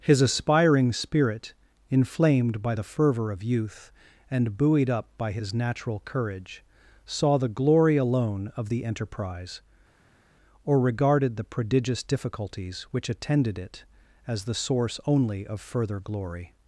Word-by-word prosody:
His 150 -4 +6
aspiring 140 0 +5
spirit, 125 -4 -1 0.4
inflamed 130 -4 +3
by 120 - -1
the 110 -4 -5
fervor 115 -6 +1
of 100 +1 -10
youth, 115 -4 -4 0.4
and 120 -5 0
buoyed 145 -1 +4
up 115 -4 -2
by 110 -3 -4
his 110 -1 -6
natural 120 -2 -3
courage, 100 -8 -6 0.4
saw 145 -2 +2
the 130 -2 -1
glory 150 +6 +5
alone 120 -6 0
of 120 -4 -6
the 120 +1 -3
enterprise, 95 -5 -8 1.0
or 140 -2 +4
regarded 135 0 +3
the 110 - -5
prodigious 125 +4 -1
difficulties 105 -8 -6
which 125 -2 -4
attended 125 -5 0
it 90 - -14 0.4
as 110 -5 -5
the 115 - -4
source 120 -1 -1
only 120 -9 +1
of 105 -1 -9
further 110 -2 -4
glory. 90 -3 -9
120 Hz, 135 wpm, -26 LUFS, 105-135 Hz, 1.0 s, His